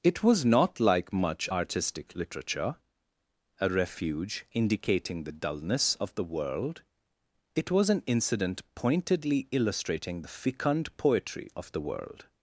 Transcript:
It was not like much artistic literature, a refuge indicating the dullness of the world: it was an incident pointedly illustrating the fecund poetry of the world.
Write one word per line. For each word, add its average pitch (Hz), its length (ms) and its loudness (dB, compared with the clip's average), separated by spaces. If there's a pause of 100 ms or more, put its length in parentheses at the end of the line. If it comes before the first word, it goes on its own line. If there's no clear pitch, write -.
It 175 200 2
was 214 200 6
not 123 360 4
like 92 340 4
much 90 340 0
artistic 87 680 -4
literature, 82 600 -4 (840)
a 95 80 2
refuge 90 840 -2
indicating 98 720 0
the 73 80 -8
dullness 78 720 -2
of 101 140 -6
the 101 80 -2
world: 80 580 -4 (760)
it - 160 -2
was 190 160 4
an 202 180 2
incident 101 560 0 (140)
pointedly 147 760 0
illustrating 92 680 -2
the - 320 -4
fecund 147 360 0 (100)
poetry - 580 0
of - 180 -10
the 78 100 -2
world. 50 420 -8 (160)